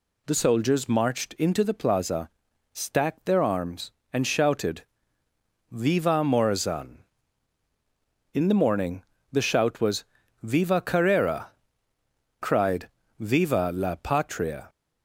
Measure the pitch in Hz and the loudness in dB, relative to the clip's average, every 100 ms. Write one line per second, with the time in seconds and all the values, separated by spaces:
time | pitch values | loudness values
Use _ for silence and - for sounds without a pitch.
0 | _ _ - 151 143 117 117 139 123 113 | _ _ -4 0 2 2 2 0 0 0
1 | 117 127 - - 160 185 208 214 127 95 | 0 -2 -10 -2 0 0 -2 0 0 0
2 | 90 85 82 _ _ _ _ - - 143 | 0 -6 -6 _ _ _ _ -12 -2 0
3 | 151 - - 185 131 92 87 87 - _ | -2 -4 -2 2 2 0 -4 -10 -16 _
4 | _ 127 131 - 147 143 85 82 _ _ | _ -4 -2 2 0 0 -4 -6 _ _
5 | _ _ _ _ _ _ _ 117 123 180 | _ _ _ _ _ _ _ -4 0 0
6 | 165 156 151 120 110 98 98 78 65 60 | 2 0 2 2 2 0 -2 -6 -10 -20
7 | _ _ _ _ _ _ _ _ _ _ | _ _ _ _ _ _ _ _ _ _
8 | _ _ _ 139 175 208 131 104 90 92 | _ _ _ -2 2 4 4 2 -2 -6
9 | _ _ _ 139 - 127 113 - 110 101 | _ _ _ -2 0 2 0 0 0 -2
10 | - _ _ _ 113 139 180 185 - 175 | -10 _ _ _ -2 0 2 -2 0 0
11 | 175 196 92 76 - _ _ _ _ _ | 2 2 2 -2 -10 _ _ _ _ _
12 | _ _ _ _ - 123 98 90 - _ | _ _ _ _ 0 2 2 -2 -8 _
13 | _ _ 107 139 175 113 87 87 95 85 | _ _ 0 0 2 0 0 -2 -4 -4
14 | - 143 - - 80 71 - _ _ _ | -2 -4 -4 -6 -6 -6 -16 _ _ _